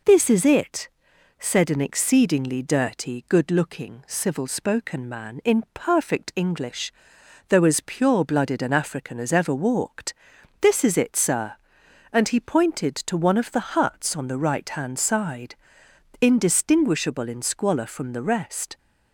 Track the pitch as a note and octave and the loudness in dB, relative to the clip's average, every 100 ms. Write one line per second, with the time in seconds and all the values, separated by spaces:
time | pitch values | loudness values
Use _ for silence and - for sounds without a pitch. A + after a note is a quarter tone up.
0 | - G4 - G#3 C#4 C4 - - - _ | 6 6 6 4 4 2 0 -12 -14 _
1 | _ _ _ _ - G3 E3 C#3 C#3 - | _ _ _ _ 0 2 2 0 -2 -4
2 | - C4 A3+ C#3+ C3 B2+ C3 C#3+ A#2+ - | 2 4 4 2 -2 -6 0 0 0 -4
3 | - B2 _ F3 D#3+ F3 E3+ - A2 A#2 | -10 -10 _ 2 4 0 0 -6 -14 -14
4 | - - G3 D3 C3 - G3 A3+ - D3 | -12 -4 -4 -4 -6 -6 -2 -4 -4 -10
5 | B2 A#2 A2 B2 A#3 A3+ - - - F4 | -8 -10 -12 -4 0 0 0 -8 0 0
6 | - - - - F3+ E3 B2 - - _ | 2 -6 -4 -4 -2 -2 -6 -8 -12 _
7 | _ _ - - _ F#3+ E3+ D3 - - | _ _ -20 -20 _ 4 4 2 -6 0
8 | C4+ A3+ D3 D3 C#3 C3 B2+ C#3+ D3 C#3 | 2 2 2 0 0 -2 0 0 -2 -12
9 | - A#2+ A#2+ E3 F3 C3+ G#3 A#3 - - | -12 -10 0 0 0 -2 0 -2 -4 -8
10 | - - _ - _ _ G#4 G4+ A#3 E3+ | -14 -14 _ -20 _ _ 2 4 2 2
11 | - - - B2 G#2+ - _ _ _ _ | -2 -2 0 -2 -4 -12 _ _ _ _
12 | _ A#3 A3 A#3+ - D#4+ E4+ - D3+ - | _ 0 2 -2 0 2 2 0 -4 -4
13 | - F3 F3 G3+ A#3 B3 - E4 - - | -6 0 2 2 0 -6 -2 0 0 -2
14 | - D#3+ C3 C3 D#3 C#3 - - C3 B2+ | -8 -6 -6 -2 -2 -2 -6 -10 -8 -4
15 | - A3 F#3+ B2 B2 - _ _ _ _ | -2 -2 -2 -8 -14 -20 _ _ _ _
16 | _ _ B3 B3 F3+ - - D#4+ C#4+ D#3 | _ _ 4 4 2 0 2 2 2 0
17 | - C3+ A#2+ A#2+ - - G3+ D3 A2+ - | -2 -4 -8 -6 -8 -2 0 0 -4 -8
18 | B2+ A#2+ D3+ A#3 - - - - _ _ | -8 -6 -2 -4 -4 -10 -12 -14 _ _
19 | _ | _